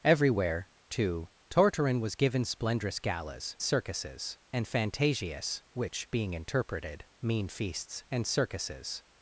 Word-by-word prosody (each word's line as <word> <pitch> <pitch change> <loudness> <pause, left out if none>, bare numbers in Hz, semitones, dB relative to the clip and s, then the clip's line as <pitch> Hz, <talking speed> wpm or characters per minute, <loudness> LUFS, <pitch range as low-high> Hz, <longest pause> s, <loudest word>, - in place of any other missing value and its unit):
Everywhere, 100 - +5 0.2
too, 90 -7 -1 0.2
Tartarin 150 - +6
was 110 -3 -2
given 130 -2 +4
splendrous 115 -3 -1
galas, 85 -8 -4
circuses, - - -1
and 120 -3 0
fantasias, 110 - +1
which, - - -3
being 105 -7 -1
interpreted, 80 -1 -3 0.2
mean 115 -4 0
feasts - - -5
and 120 -4 -1
circuses. - - -1
110 Hz, 110 wpm, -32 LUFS, 95-130 Hz, 0.2 s, Tartarin